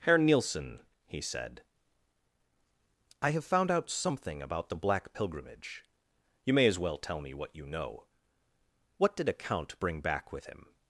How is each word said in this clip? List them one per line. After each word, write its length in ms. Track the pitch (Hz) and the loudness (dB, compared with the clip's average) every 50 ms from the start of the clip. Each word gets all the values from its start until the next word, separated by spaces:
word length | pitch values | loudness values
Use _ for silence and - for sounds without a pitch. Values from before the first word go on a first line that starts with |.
"Herr 160 | - 170 170 | 6 6 6
Nielsen," 640 | 165 156 156 151 127 - - - 80 69 64 57 - - _ _ _ _ | 8 8 8 6 6 4 0 -4 -6 -6 -6 -12 -14 -18 _ _ _ _
he 160 | _ - 73 | _ -8 -8
said, 400 | - - - 62 60 58 62 - - _ _ _ _ _ _ _ _ _ _ _ _ _ _ _ _ _ _ _ _ _ _ _ _ _ _ _ _ _ - _ | -6 -6 -6 -6 -8 -8 -10 -16 -20 _ _ _ _ _ _ _ _ _ _ _ _ _ _ _ _ _ _ _ _ _ _ _ _ _ _ _ _ _ -6 _
"I 100 | - 147 | 0 0
have 140 | 151 165 - | 0 0 0
found 240 | - 185 185 190 180 | 2 2 2 4 4
out 200 | 175 170 - - | 2 0 0 -2
something 520 | - - - 185 139 131 - - 76 71 | -6 -2 -2 -2 -2 -2 -4 -8 -6 -6
about 280 | 71 73 82 82 - _ | -6 -4 -4 -4 -4 _
the 60 | - | -8
Black 380 | 82 98 101 98 95 - - | -2 2 2 2 2 -2 -8
Pilgrimage. 720 | _ - 107 92 78 73 65 - - - - - - - _ _ _ _ _ _ _ _ _ _ _ _ _ | _ -4 -4 -4 -4 -10 -12 -14 -18 -16 -16 -16 -16 -16 _ _ _ _ _ _ _ _ _ _ _ _ _
You 80 | 131 131 | 2 4
may 140 | 139 127 | 6 6
as 120 | 110 95 87 | 6 6 4
well 180 | 87 85 76 | -2 -4 -4
tell 220 | 73 - - 87 76 | -4 -6 -6 -6 -6
me 140 | 73 67 67 | -6 -10 -8
what 200 | 69 71 - _ | -10 -10 -10 _
you 120 | 78 69 | -14 -12
know. 400 | 69 76 82 73 58 55 - _ _ _ _ _ _ _ _ _ _ _ _ _ _ _ _ _ _ _ | -8 -6 -6 -6 -6 -8 -14 _ _ _ _ _ _ _ _ _ _ _ _ _ _ _ _ _ _ _
What 200 | _ 190 202 - | _ 2 2 2
did 100 | - 160 | 0 -2
a 60 | 123 - | -2 -2
Count 420 | - - - 117 85 78 - - _ | -4 -4 -4 -4 -4 -4 -6 -8 _
bring 220 | 95 87 82 78 | -4 -4 -4 -2
back 300 | 73 82 73 69 - - | -4 -4 -4 -4 -6 -10
with 140 | - 67 - | -12 -12 -12
him?" 200 | - - - - - _ _ _ | -14 -18 -18 -20 -20 _ _ _